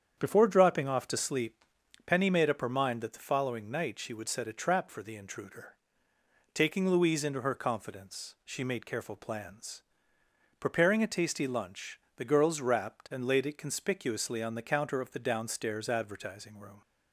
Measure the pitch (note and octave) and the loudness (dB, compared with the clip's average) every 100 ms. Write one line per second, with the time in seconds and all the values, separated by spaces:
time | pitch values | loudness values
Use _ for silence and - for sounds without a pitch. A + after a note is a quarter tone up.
0 | _ _ C#3+ G3+ A3+ F#3+ F#3 E3+ C3+ C3 | _ _ 4 6 8 8 8 6 0 -2
1 | - - - C3+ A2+ _ _ _ _ - | -2 -4 -2 -2 -4 _ _ _ _ -20
2 | - F3+ G3 F3+ D3 C#3+ B2 C3 C3+ A#2+ | 0 2 4 4 4 2 0 0 0 -2
3 | A2 - - C#3 C3+ A#2 G#2 C#3+ D#3 G2+ | -8 -10 -2 0 0 -4 -6 -4 -4 -6
4 | - A2 A2+ - A2 - - F#3 - - | -10 -8 -6 -4 -6 -4 0 0 -2 -12
5 | G2+ G#2+ G2 - G2+ - - _ _ _ | -12 -12 -12 -12 -12 -16 -18 _ _ _
6 | _ _ _ _ _ - D#3 G3 F#3+ F3+ | _ _ _ _ _ 2 2 4 4 6
7 | F3 D#3 D3 C3+ C3 B2 C3 A2+ - G2+ | 4 2 -2 -2 -2 -2 -2 -4 -6 -14
8 | F#2+ - - - - - C3 A#2+ - A#2+ | -14 -14 -14 -16 -14 -6 -4 -4 -4 -8
9 | - G#2 - G#2+ G2 G#2+ - - _ _ | -6 -12 -8 -8 -8 -14 -16 -16 _ _
10 | _ _ _ _ _ _ C3+ - E3+ A3 | _ _ _ _ _ _ -2 4 4 4
11 | G#3+ - E3+ - C3+ B2 F#2 G2+ - - | 0 0 -2 -2 -2 -2 -4 -12 -16 -16
12 | _ - A#2+ D3 D#3 D3+ B2 A#2 G#2 _ | _ -12 2 4 4 2 2 2 0 _
13 | - C3+ B2 C3+ C3+ D3 D3 - - F#3+ | -10 -6 2 2 2 -6 -8 -4 -2 -2
14 | C3+ G#2+ - A#2 A2+ A2+ - D3 D3 C3+ | -2 -2 -4 -4 -4 -6 0 0 2 -2
15 | B2+ C3 B2 A2+ A2+ - A2+ G#2+ A2 A#2 | -4 -4 -2 -2 -2 -4 -4 -4 -2 -2
16 | G#2 G2 G2 G2+ A2+ G#2+ G2+ G2+ _ _ | -2 -8 -10 -12 -16 -16 -18 -20 _ _
17 | _ | _